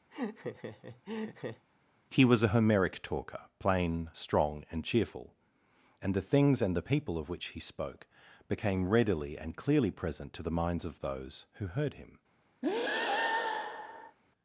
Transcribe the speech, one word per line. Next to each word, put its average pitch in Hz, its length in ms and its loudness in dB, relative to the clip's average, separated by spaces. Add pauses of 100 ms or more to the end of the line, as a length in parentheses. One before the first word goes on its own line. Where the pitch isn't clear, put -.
(2000)
He 135 120 8
was 120 180 8
a 113 60 6
Homeric 104 560 4
talker, - 380 -6 (180)
plain, 85 520 0
strong, 76 580 0
and 80 120 -4
cheerful; - 520 -2 (640)
and 95 140 0
the 95 80 2
things 139 400 4
and 95 120 0
the 85 140 -2
people 139 300 0
of 76 100 -6
which 85 200 -8
he - 120 -12
spoke - 460 -8 (420)
became 95 400 0
readily 95 500 2
and 82 200 -10
clearly 143 320 2
present 78 420 -6
to - 100 -12
the 82 160 0
minds 85 280 0
of 78 140 -8
those 67 440 -8 (100)
who 104 120 -6
heard 127 280 -4
him. - 240 -20 (2250)